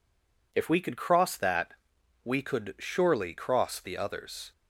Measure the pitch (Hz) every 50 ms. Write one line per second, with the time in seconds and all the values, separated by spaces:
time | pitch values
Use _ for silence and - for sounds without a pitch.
0 | _ _ _ _ _ _ _ _ _ _ _ 113 - - 160 180 - - 123 -
1 | - - 175 170 180 - - - - 92 90 85 82 _ - _ _ _ _ _
2 | _ _ _ _ _ 117 131 139 135 - - 120 104 98 - - - - - -
3 | 180 175 156 113 92 87 85 - - - 127 120 95 - - - - 92 90 87
4 | 98 101 - - - - - - - - _ _ _